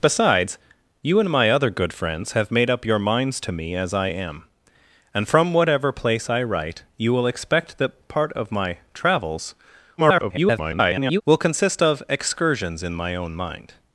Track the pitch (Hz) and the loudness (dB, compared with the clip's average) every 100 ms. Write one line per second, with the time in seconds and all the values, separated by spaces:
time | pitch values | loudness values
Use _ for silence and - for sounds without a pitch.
0 | 151 - 214 95 92 - _ _ _ _ | 2 4 4 4 2 -6 _ _ _ _
1 | 143 202 196 143 110 139 127 90 87 - | 0 2 2 2 4 4 2 0 -4 -2
2 | 82 80 - 113 104 117 120 123 110 107 | -4 -4 -2 -2 0 2 2 0 0 0
3 | 101 117 135 127 - 85 82 90 92 98 | 2 0 -2 -4 -8 -6 -4 -4 -2 -2
4 | 95 87 87 73 - _ _ _ _ _ | -2 -4 -8 -10 -18 _ _ _ _ _
5 | _ 101 107 156 175 170 165 143 139 - | _ -4 2 4 4 2 2 2 -2 -2
6 | 120 113 - 120 120 90 78 - _ - | -2 -2 -2 -2 -2 -4 -4 -10 _ -4
7 | 113 123 123 - - 156 - - 131 _ | 0 2 0 -4 -2 -2 -2 -4 -4 _
8 | _ 156 151 - 110 104 92 85 _ - | _ -4 -2 -4 -4 -4 -4 -6 _ -2
9 | 170 180 80 80 - - _ - _ - | 0 0 -2 -8 -10 -16 _ -20 _ 2
10 | 156 147 104 113 190 - 78 80 92 92 | 4 4 0 0 0 0 -2 2 2 2
11 | 131 190 - 156 170 156 196 - 165 143 | 0 0 2 4 2 0 0 2 0 0
12 | - 135 - - 165 131 87 80 87 85 | -4 -4 -4 -2 0 0 -4 -4 -6 -6
13 | 87 90 85 82 87 - - - _ | -4 -4 -6 -6 -8 -8 -16 -20 _